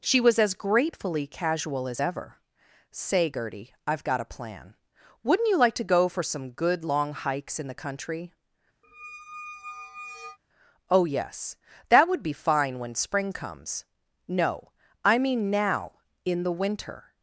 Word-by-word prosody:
She 260 - +5
was 240 -2 +6
as 210 -3 +4
gratefully 200 - 0
casual 155 -4 -3
as 125 +1 -5
ever. 140 +6 -3 0.5
"Say, 175 -4 +1
Gertie, 115 -4 -8
I've 155 0 -1
got - - 0
a - - -6
plan. - - -13 0.5
Wouldn't 450 +4 +3
you 395 -4 +4
like 235 -3 +6
to 235 - -2
go 180 -2 +5
for 175 0 -3
some 135 -5 -5
good 170 +5 -1
long 145 -1 0
hikes 140 +2 -4
in 150 -3 -7
the 130 - -8
country?" 160 +6 -8 2.5
"Oh 185 0 +6
yes; 145 -5 -4 0.3
that 330 - +9
would 370 -1 -1
be 155 - -3
fine 145 -4 +1
when 120 -1 -8
spring 195 - 0
comes." - - -7 0.4
"No; - - -1 0.3
I 210 +4 +7
mean 250 -6 0
now, 205 -1 0 0.3
in 175 -1 -1
the 180 - 0
winter." 195 +4 -5
175 Hz, 145 wpm, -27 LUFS, 145-205 Hz, 2.5 s, that